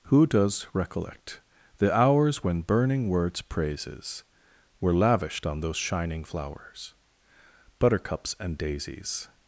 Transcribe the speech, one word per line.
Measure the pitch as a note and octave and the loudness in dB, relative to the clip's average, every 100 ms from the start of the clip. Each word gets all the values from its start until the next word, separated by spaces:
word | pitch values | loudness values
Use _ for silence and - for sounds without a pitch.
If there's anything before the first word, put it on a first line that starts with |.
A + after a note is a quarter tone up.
Who | - C#3 D#3 | 6 6 6
does | A2 G2+ - - | 4 2 0 -4
recollect | F#2+ F2 - E2 - - - _ _ _ _ | -4 -4 -6 -8 -12 -18 -20 _ _ _ _
the | G2+ | 2
hours | G2+ B2+ C#3+ D3+ C#3 | 4 4 4 2 0
When | F#2+ E2+ | -2 -2
burning | E2+ G#2+ C3 C3+ A2 | 2 2 2 0 0
words | F2+ F2 - | 2 0 -4
praises | - - D2+ D2+ - - - - _ _ _ _ _ _ | -6 -2 -2 -4 -10 -12 -12 -14 _ _ _ _ _ _
Were | F#2 | 2
lavished | F2 A2 A2 D#2 - E2+ | 4 4 2 0 -6 -6
on | D2+ | -4
those | E2 D#2 | -4 -4
shining | - F2+ E2+ D#2+ | -4 -4 -4 -6
flowers," | D#2 E2+ C#2+ C#2+ - - - _ _ _ _ _ _ _ _ _ | -8 -8 -8 -12 -16 -18 -20 _ _ _ _ _ _ _ _ _
Buttercups | B2 G#2+ - E2+ - - | 2 2 -2 -8 -6 -8
and | F2+ D#2 | -6 -4
Daisies | D#2 D2 C#2+ C2+ - - - _ | -4 -6 -8 -10 -10 -10 -12 _